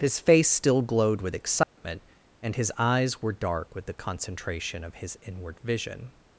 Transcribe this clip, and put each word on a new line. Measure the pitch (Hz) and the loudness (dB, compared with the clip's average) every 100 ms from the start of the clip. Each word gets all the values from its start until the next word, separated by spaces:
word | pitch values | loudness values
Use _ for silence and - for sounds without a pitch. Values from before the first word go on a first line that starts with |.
His | 143 - | 0 2
face | - 165 160 | 6 8 6
still | - 143 131 | 2 4 4
glowed | 117 113 110 107 | 4 4 4 2
with | 92 | -2
excitement, | 87 - - - _ 85 82 - _ _ _ | -4 -4 0 0 _ -10 -10 -14 _ _ _
and | 113 | -6
his | 110 107 - | -2 -4 0
eyes | 117 127 127 - | 2 2 0 -2
were | 110 | -6
dark | 101 95 85 80 95 | -2 -2 -2 -4 -10
with | 87 | -10
the | - | -8
concentration | - 90 - 87 - 85 - 85 | -8 -8 -8 -8 -6 -6 -6 -8
of | 85 | -12
his | - 90 - | -12 -12 -12
inward | - 92 85 80 | -12 -10 -12 -10
vision. | 117 117 110 98 123 - _ | -4 -4 -4 -10 -16 -18 _